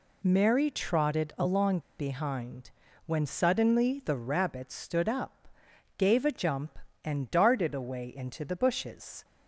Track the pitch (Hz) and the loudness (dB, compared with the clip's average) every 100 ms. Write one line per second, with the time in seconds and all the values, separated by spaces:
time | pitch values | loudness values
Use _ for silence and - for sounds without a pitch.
0 | _ _ 185 185 208 254 294 - - 165 | _ _ 2 4 4 4 0 -4 -2 2
1 | 151 151 151 - 180 190 202 180 - - | 2 0 -2 -2 0 2 2 0 -4 -6
2 | 139 131 147 135 120 127 - - _ - | -6 -4 -4 -4 -6 -12 -16 -20 _ -20
3 | - 160 147 - 175 185 226 233 247 277 | -4 -2 -2 2 2 4 4 4 2 0
4 | - 135 117 156 185 127 131 - - 170 | -2 -4 0 0 -2 -4 -10 -14 -4 -2
5 | 170 254 - _ - - _ - _ - | 0 -2 -6 _ -20 -20 _ -20 _ 0
6 | 190 240 285 - 170 139 151 - - _ | 4 4 2 0 -2 -2 -6 -10 -14 _
7 | 151 143 131 165 214 247 160 135 123 127 | -4 -2 0 4 4 4 0 -2 -6 -6
8 | 123 135 127 - 143 180 254 - 123 107 | -8 -8 -8 -6 -6 0 0 0 -10 -12
9 | - - - _ | -16 -18 -20 _